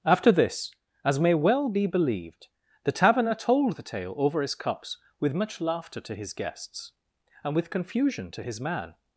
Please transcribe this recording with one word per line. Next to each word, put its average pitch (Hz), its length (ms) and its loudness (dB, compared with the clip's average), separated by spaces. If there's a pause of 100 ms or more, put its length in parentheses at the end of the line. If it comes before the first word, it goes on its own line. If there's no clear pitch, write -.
After 180 280 6
this, 147 400 2 (340)
as 135 140 0
may 170 160 4
well 240 340 2
be 202 160 0
believed, 127 640 -2 (380)
the 143 60 2
taverner 226 440 4
told 254 400 2
the - 80 -14
tale 95 340 -8
over 151 240 2
his 139 140 -4
cups - 420 -6 (220)
with 143 160 0
much 214 260 -4
laughter 165 400 -6
to 110 140 -8
his 98 180 -8
guests, - 600 -10 (500)
and 143 120 -4
with 165 140 0
confusion 190 640 -2
to 110 100 -12
his 107 200 -8
man. 127 340 -6 (220)